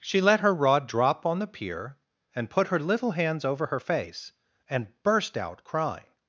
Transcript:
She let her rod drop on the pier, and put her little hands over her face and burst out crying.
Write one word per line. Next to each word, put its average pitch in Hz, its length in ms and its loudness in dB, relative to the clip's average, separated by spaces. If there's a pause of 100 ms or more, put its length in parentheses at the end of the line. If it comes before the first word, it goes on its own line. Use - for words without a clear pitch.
She - 180 0
let 202 220 6
her 202 120 4
rod 143 340 4
drop 120 380 2
on 170 140 0
the 208 80 -6
pier, 101 500 -8 (380)
and 117 140 -4
put 190 180 2
her 175 120 0
little 214 320 -2
hands 160 340 -2
over 139 220 -2
her 175 120 -4
face 113 540 -6 (360)
and 120 260 -4 (100)
burst 208 320 0
out 90 280 -8
crying. 156 460 -6 (200)